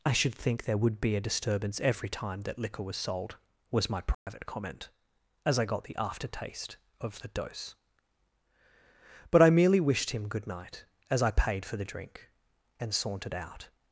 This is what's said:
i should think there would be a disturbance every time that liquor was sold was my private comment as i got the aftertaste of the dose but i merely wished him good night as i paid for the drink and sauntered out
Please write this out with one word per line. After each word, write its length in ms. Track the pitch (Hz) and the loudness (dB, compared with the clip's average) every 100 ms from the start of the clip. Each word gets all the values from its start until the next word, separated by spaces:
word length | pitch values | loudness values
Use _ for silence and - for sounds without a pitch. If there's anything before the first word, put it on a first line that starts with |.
i 100 | 151 | 2
should 200 | 123 135 | 2 0
think 300 | - 135 117 | 0 -2 -2
there 160 | - 104 | 0 2
would 200 | 117 107 | 2 2
be 160 | 117 | 0
a 120 | 104 104 | 0 0
disturbance 520 | - - 101 104 - | -2 0 0 -2 0
every 300 | 139 - 101 | 0 0 -4
time 320 | - 107 95 | -6 -6 -6
that 160 | 101 - | -8 -6
liquor 240 | 110 - | -6 -6
was 160 | 95 - | -6 -6
sold 400 | - 92 92 - _ _ _ | -4 -4 -6 -12 _ _ _
was 180 | 117 - | 0 0
my 140 | 98 | -2
private 460 | - - - - - | -2 -4 -4 -12 -10
comment 420 | 110 101 - - _ _ _ _ _ | -8 -8 -10 -18 _ _ _ _ _
as 140 | 147 123 | 0 0
i 100 | 107 | 0
got 160 | 104 | -2
the 120 | - - | -4 -6
aftertaste 800 | 110 - - - 110 - - - _ _ | -6 -6 -10 -8 -10 -10 -14 -14 _ _
of 200 | 113 - | -10 -10
the 80 | 107 | -8
dose 440 | - 80 - - - _ _ _ _ _ _ _ _ _ _ _ _ - - - | -8 -8 -10 -14 -18 _ _ _ _ _ _ _ _ _ _ _ _ -20 -20 4
but 100 | 170 | 8
i 80 | 165 | 10
merely 300 | 165 180 196 | 10 8 6
wished 320 | 143 123 - | 4 2 -2
him 180 | 113 104 | -4 -4
good 160 | 107 104 | -6 -6
night 400 | 87 90 - - _ _ | -10 -10 -18 -20 _ _
as 140 | 131 | 2
i 80 | 131 | 4
paid 340 | 120 - 98 - | 4 2 -2 -4
for 120 | 104 | -6
the 80 | 98 | -6
drink 440 | 92 90 - - _ _ _ _ _ | -8 -14 -18 -20 _ _ _ _ _
and 140 | 117 | -6
sauntered 400 | - 113 98 101 | -4 -4 -6 -6
out 360 | 90 82 - - _ _ | -8 -8 -14 -20 _ _